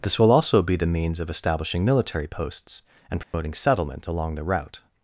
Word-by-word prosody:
This 100 - +4
will 115 0 +7
also 140 -3 +6
be 90 +1 0
the 85 -1 -1
means 80 0 -2
of 85 - -6
establishing 80 +3 -1
military 115 - +1
posts - - -4 0.3
and - - -4
promoting 80 -2 -7
settlement - - 0
along 80 -2 -4
the 75 - -8
route. 95 +2 -4
85 Hz, 190 wpm, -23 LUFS, 80-95 Hz, 0.3 s, will